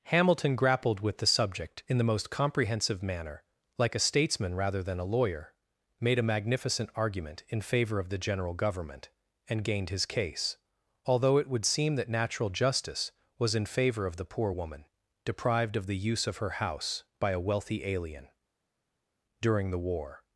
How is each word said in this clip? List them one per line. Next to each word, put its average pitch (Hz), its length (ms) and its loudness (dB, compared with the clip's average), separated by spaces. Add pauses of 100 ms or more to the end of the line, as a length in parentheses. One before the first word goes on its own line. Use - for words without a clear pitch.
Hamilton 170 520 4
grappled 127 440 4
with 104 180 0
the - 80 -2
subject - 640 0
in 127 100 2
the 120 60 4
most 110 260 2
comprehensive 117 720 0
manner, 85 400 -6 (340)
like 120 180 2
a 117 40 0
statesman - 560 0
rather 98 280 0
than 90 160 -2
a 90 60 -2
lawyer, 98 480 0 (460)
made 120 200 2
a 120 40 2
magnificent 113 720 -2
argument 95 540 -4
in 113 120 -2
favor 110 380 0
of 90 100 -4
the 98 80 -4
general 92 360 -2
government, 87 560 -4 (380)
and 110 160 -2
gained 101 260 -2
his 95 180 -2
case; - 500 -4 (480)
although 131 320 4
it 147 100 2
would 123 180 -2
seem 151 320 2
that 117 120 -2
natural 117 400 0
justice - 600 0 (260)
was 113 160 2
in 110 120 2
favor 117 420 0
of 85 100 -4
the 92 80 -4
poor 110 260 -2
woman, 82 360 -6 (400)
deprived 117 500 0
of 101 100 -2
the 101 120 -2
use 107 300 0
of 101 100 -4
her 101 240 -4
house - 420 -4 (160)
by 101 120 2
a 92 80 0
wealthy 101 440 -2
alien, 82 460 -6 (1120)
during 104 300 2
the 90 80 -2
war. 85 440 -4 (140)